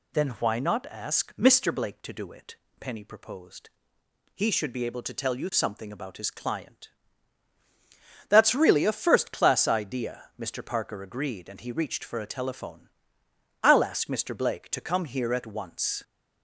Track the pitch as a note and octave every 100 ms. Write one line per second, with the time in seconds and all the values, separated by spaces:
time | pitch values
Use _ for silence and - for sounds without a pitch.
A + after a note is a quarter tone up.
0 | _ D#3 C#3+ A2+ A#2 A2+ C#3+ A3+ - A2
1 | A2+ - - - A#3+ C4 F3 B2+ A2+ -
2 | - G#2+ F#2 F#2 - - _ _ C#3 A2+
3 | G#2 G#2 - G2 F2+ - - _ _ _
4 | _ _ _ - A3 - D3 A#2+ A#2+ A#2+
5 | - A#2+ C3+ B2 F3 - A#2+ G2+ G#2+ G2+
6 | G2 - G#2+ - C#3 G#2 F2 _ - _
7 | _ _ _ _ _ _ _ _ _ -
8 | - - - G#3 G#3+ C4 D4+ D3+ F3+ -
9 | - C4+ - - D#3+ B2+ - A2+ G2+ B2
10 | G#2+ D#2+ - - A2+ - - A#2+ G#2+ G2+
11 | G2 B2 D3 G2+ F2 G2 A#2+ B2 D#3 -
12 | - A#2 G#2+ - C3 B2 F2 E2 - _
13 | _ _ _ _ _ _ C4 C4 G#2 F#2+
14 | - B2+ - A2 B2+ F#2+ - - - F#3
15 | D#3 C3 A#2+ B2 A#2 G#2 F2+ - - -
16 | - _ _ _